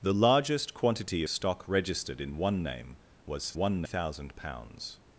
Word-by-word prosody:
The 95 Hz, 0 st, +3 dB
largest 140 Hz, +6 st, +5 dB
quantity 105 Hz, -8 st, +1 dB
stock 90 Hz, -1 st, -1 dB
registered 95 Hz, -5 st, 0 dB
in 70 Hz, +1 st, -7 dB
one 95 Hz, 0 st, 0 dB
name 60 Hz, -4 st, -8 dB, 0.3 s
was -, -, -5 dB
one 95 Hz, 0 st, 0 dB
thousand 75 Hz, -4 st, -5 dB
pounds. -, -, -10 dB
95 Hz, 140 wpm, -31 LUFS, 80-105 Hz, 0.3 s, largest